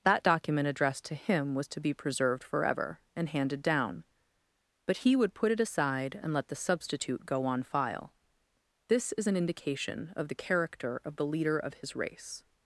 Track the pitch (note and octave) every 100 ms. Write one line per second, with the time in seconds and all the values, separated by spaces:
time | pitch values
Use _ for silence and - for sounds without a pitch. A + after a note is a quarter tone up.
0 | F#3+ G3 F#3 E3 - D3 C#3+ C3+ C#3 C3+
1 | - D3+ - F3 C#3+ C3+ C#3+ - D3+ C#3+
2 | D3 C3 C3 B2+ - D3 - - - -
3 | _ - E3 D3+ C3+ C#3+ E3 D3+ A#2+ E3
4 | - _ _ _ _ _ _ _ - F#3+
5 | B3+ C4 G#3 - A3 A3+ A3+ - C#3+ C3
6 | C3+ - D#3+ D3 - C#3+ - F3 - C#3+
7 | - B2+ - C3+ C3 B2+ C3 C#3+ B2+ F#2
8 | - _ _ _ _ _ _ _ - A#3+
9 | - - G#3 F#3 F3 - - C#3 - -
10 | D#3+ - D3+ C#3+ - F3+ E3 - B2 B2+
11 | D#3 D3+ D3 D#3+ D#3 D#3 - - - -
12 | - - - - _ _